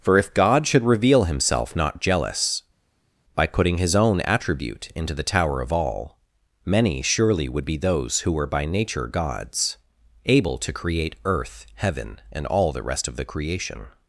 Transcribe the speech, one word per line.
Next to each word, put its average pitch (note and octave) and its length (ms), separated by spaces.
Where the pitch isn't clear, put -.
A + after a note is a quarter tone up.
For F#2+ 160
if - 160
God A#2+ 320
should C3+ 180
reveal A#2+ 420
Himself C2 500
not D#2 260
Jealous, D#2 640
by D#2 100
putting F2 320
His F2+ 180
Own G#2 260
Attribute D2 760
into D#2+ 180
the C#2+ 100
tower D2+ 380
of B1+ 120
all, C2 440
many F2+ 360
surely F#2 480
would C#2 160
be D#2 120
those D2 440
who F2+ 100
were D2 160
by D2 180
nature E2 420
gods, A#1 680
able A2+ 340
to - 120
create E2 540
earth F#2 400
heaven B1+ 460
and D2 160
all F2+ 240
the B1 100
rest B1+ 260
of D#2+ 100
the C#2 80
creation. D#2 600